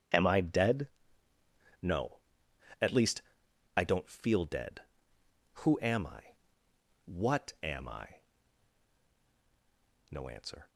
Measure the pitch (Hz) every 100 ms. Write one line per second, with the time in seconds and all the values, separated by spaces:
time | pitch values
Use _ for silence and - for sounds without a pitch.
0 | _ 87 90 98 90 90 98 135 143 _
1 | _ _ _ _ _ _ _ _ 87 78
2 | 62 - _ _ _ _ - - 110 123
3 | 113 - _ _ _ _ _ - 90 92
4 | - - 117 104 80 71 60 - - _
5 | _ _ _ _ _ - 160 147 117 113
6 | 73 55 - _ _ _ _ _ _ _
7 | - 87 113 143 - - 80 71 62 53
8 | 50 - _ _ _ _ _ _ _ _
9 | _ _ _ _ _ _ _ _ _ _
10 | _ 73 64 57 - 73 -